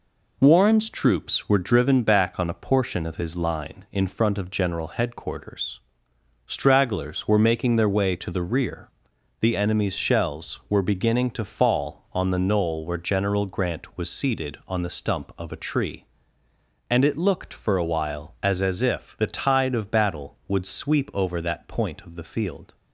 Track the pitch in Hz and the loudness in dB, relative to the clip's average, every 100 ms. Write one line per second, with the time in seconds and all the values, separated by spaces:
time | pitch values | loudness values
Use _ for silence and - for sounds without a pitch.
0 | _ _ _ _ 139 170 208 220 214 - | _ _ _ _ 6 8 6 4 0 0
1 | 135 87 - - - 104 90 120 123 131 | 2 2 0 -6 2 0 4 4 4 2
2 | 110 101 90 - 85 85 - 135 120 - | 4 2 2 -2 -4 -4 0 0 0 -4
3 | 80 80 82 85 82 80 73 - - 101 | -4 -4 -6 -2 -2 -2 -6 -14 -6 -2
4 | 95 - 110 101 92 - 90 85 80 - | -2 0 0 0 -4 -2 -2 -2 -6 -4
5 | 120 - - 71 - - - - _ _ | -4 -4 -8 -8 -10 -10 -10 -10 _ _
6 | _ _ _ _ _ - 135 135 131 95 | _ _ _ _ _ 0 4 4 2 -2
7 | 71 - - 107 110 117 123 117 107 101 | -4 -6 2 4 4 4 2 2 2 2
8 | 98 90 - 90 87 127 107 90 - _ | 0 -2 -4 -4 -2 -2 -2 -6 -18 _
9 | _ _ _ _ 117 95 104 107 101 - | _ _ _ _ 0 2 2 2 0 -2
10 | - 120 87 73 - - _ 104 95 95 | 0 0 0 -4 -12 -14 _ 0 2 0
11 | 113 120 127 - 104 - 123 85 71 - | 0 2 0 -4 -10 0 2 2 -4 -12
12 | _ 92 95 92 92 104 87 80 80 85 | _ -2 0 2 2 2 0 -4 -4 -6
13 | - 98 101 104 101 - 90 85 - - | -2 -2 0 -2 -2 -2 -2 -4 -10 -8
14 | 85 - 139 110 73 - - 90 87 - | -6 -2 -2 -4 -6 -10 -6 -4 -4 -4
15 | - 82 73 - 85 80 - 131 92 - | -2 -4 -6 -12 -10 -10 -6 -4 -4 -8
16 | _ _ _ _ _ _ _ _ _ 123 | _ _ _ _ _ _ _ _ _ 2
17 | 143 143 190 185 - - - 95 82 80 | 2 2 0 0 -6 -6 0 0 0 -2
18 | 76 73 76 - 101 92 95 90 123 80 | -2 -6 -10 -4 -2 0 0 0 -2 -2
19 | - - - - - 135 131 123 104 110 | -8 -4 -4 -2 0 2 2 -2 0 2
20 | 104 80 69 _ - 98 92 - 143 151 | 2 -2 -12 _ -2 -2 -2 -6 0 0
21 | 127 101 92 85 85 82 - - 101 76 | 0 -2 -2 -2 -4 -6 -6 -4 -4 -4
22 | 87 85 80 117 98 73 - _ _ | -12 -14 -8 -4 -4 -6 -18 _ _